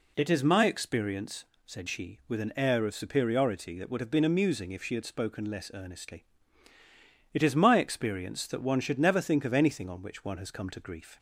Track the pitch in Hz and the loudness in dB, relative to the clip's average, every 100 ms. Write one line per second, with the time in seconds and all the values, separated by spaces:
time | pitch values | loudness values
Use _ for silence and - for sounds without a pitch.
0 | _ - 143 123 143 190 220 - - 123 | _ -2 2 4 6 6 4 2 -2 0
1 | 104 98 104 - - _ - - 90 - | 0 -2 -6 -12 -16 _ -16 -10 -8 -8
2 | 92 101 - 113 110 - 135 120 107 - | -10 -14 -6 -4 -4 0 2 2 0 -4
3 | 107 143 117 120 135 95 - 87 95 120 | -2 0 2 2 2 -2 -8 -10 -6 -6
4 | 113 151 156 175 196 117 90 92 - 117 | 0 2 4 4 2 0 -4 -8 -4 -6
5 | - - 110 - 107 104 - 101 92 90 | -4 -4 -4 -4 -6 -6 -10 -12 -12 -12
6 | - 85 _ _ _ _ _ _ - - | -14 -16 _ _ _ _ _ _ -20 -20
7 | - _ _ 143 151 135 214 233 - - | -20 _ _ 2 4 6 6 6 2 -4
8 | 117 95 90 - - - 127 131 127 135 | -4 -4 -6 -8 -8 -4 0 0 0 2
9 | 165 196 170 147 131 127 151 - 92 90 | 4 4 2 0 2 4 4 2 -10 -10
10 | 98 - 101 92 92 - 95 90 - 82 | -12 -10 -8 -8 -8 -8 -8 -8 -12 -12
11 | - - | -14 -20